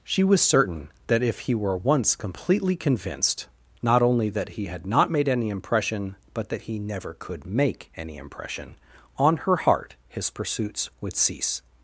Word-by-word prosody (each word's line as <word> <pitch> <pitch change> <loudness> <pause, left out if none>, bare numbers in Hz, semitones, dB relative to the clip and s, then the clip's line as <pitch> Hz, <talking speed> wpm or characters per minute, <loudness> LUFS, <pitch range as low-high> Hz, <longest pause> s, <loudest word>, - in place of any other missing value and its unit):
She 190 - +1
was 195 -1 +5
certain 85 - +4 0.2
that 115 0 +3
if 120 -2 -1
he 125 - -1
were 100 -4 -1
once 130 +5 +3
completely 185 - -1
convinced, 130 - 0 0.3
not 120 +1 +4
only 120 -3 +3
that 105 - -4
he 105 - -6
had 90 0 -9
not 115 - +3
made 145 -3 +1
any 120 -4 +1
impression, 100 -1 -2 0.2
but - - -5
that - - -5
he 110 -2 -6
never 105 -2 -7
could - - -11
make 130 +9 -1
any 80 -3 -10
impression, 70 +1 -10 0.4
on 155 +4 +4
her 185 -2 +2
heart, - - +1
his - - -3
pursuits 105 -1 -4
would - - -7
cease. 65 - +2
115 Hz, 170 wpm, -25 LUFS, 95-135 Hz, 0.4 s, was